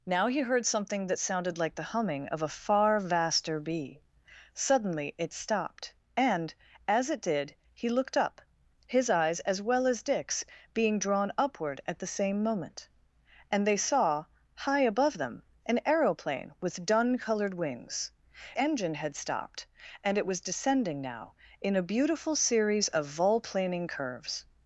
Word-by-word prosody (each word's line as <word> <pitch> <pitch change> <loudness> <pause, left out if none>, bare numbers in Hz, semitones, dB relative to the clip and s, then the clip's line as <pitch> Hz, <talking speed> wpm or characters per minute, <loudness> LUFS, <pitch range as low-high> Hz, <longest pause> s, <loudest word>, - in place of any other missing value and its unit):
Now 185 +2 +3
he 250 +6 +1
heard 250 -4 +2
something 205 -3 0
that 185 - -1
sounded 180 -2 -1
like 160 -2 -1
the 160 +4 -8
humming 200 -12 -1
of 160 - -4
a 155 - 0
far 210 +6 +3
vaster 165 -3 +2
bee. 150 -2 -6 0.5
Suddenly 185 - +1
it 165 -2 -3
stopped, 215 +7 -4 0.2
and, 190 -11 +2 0.4
as 245 +9 +3
it 310 - -3
did, 145 -5 -1 0.2
he 235 - -5
looked 260 +3 0
up, - - +1 0.5
his 255 -2 +3
eyes 165 -3 +3
as 195 0 -1
well 250 +4 +2
as 250 -4 +2
Dick's 275 - -1 0.3
being 220 -1 +3
drawn 200 0 +1
upward 160 - -1
at 175 -2 -5
the 190 - -7
same 200 +2 -1
moment. 215 -9 -3 0.6
And 205 0 +2
they 210 -1 +5
saw, 160 - +3 0.3
high 280 0 +1
above 265 +4 +3
them, - - -5 0.2
an 235 +1 +3
aeroplane 180 - +1
with 180 0 -5
dun 235 +6 +3
colored 210 -3 -1
wings. 155 -9 -4 0.5
Engine 255 - +1
had 150 -1 -5
stopped - - -6 0.4
and 200 0 +1
it 205 - +2
was 190 -1 -2
descending 215 - 0
now 125 -4 -9 0.3
in 200 -1 +1
a 185 0 0
beautiful 305 +6 +1
series 210 -6 +4
of 155 -2 0
volplaning 180 +1 +1
curves. 125 -6 -5
200 Hz, 155 wpm, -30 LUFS, 165-235 Hz, 0.6 s, they